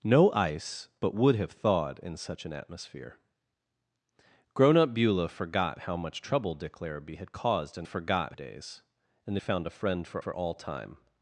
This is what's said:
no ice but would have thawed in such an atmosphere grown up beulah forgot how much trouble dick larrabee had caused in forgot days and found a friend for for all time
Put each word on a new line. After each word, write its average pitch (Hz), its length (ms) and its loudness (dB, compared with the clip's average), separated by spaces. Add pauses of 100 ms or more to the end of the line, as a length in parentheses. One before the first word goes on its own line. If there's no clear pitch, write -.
no 147 280 8
ice - 580 -2 (100)
but 98 160 0
would 123 220 4
have 101 160 -2
thawed 82 480 0
in 85 160 -10
such - 300 -10
an 80 80 -8
atmosphere 71 640 -14 (1400)
grown 143 220 8
up 156 160 6
beulah 107 340 4
forgot 85 540 -4
how 87 160 -4
much 82 240 -6
trouble 107 340 -2
dick 78 260 -12
larrabee 78 360 -8
had 90 160 -14
caused 92 440 -2
in 87 80 -10
forgot 87 540 -2
days - 500 -16 (420)
and 101 160 -4
found 92 240 -2
a - 120 -10
friend 90 300 -2
for - 160 -8
for - 160 -6
all 87 200 -4
time 60 440 -10 (240)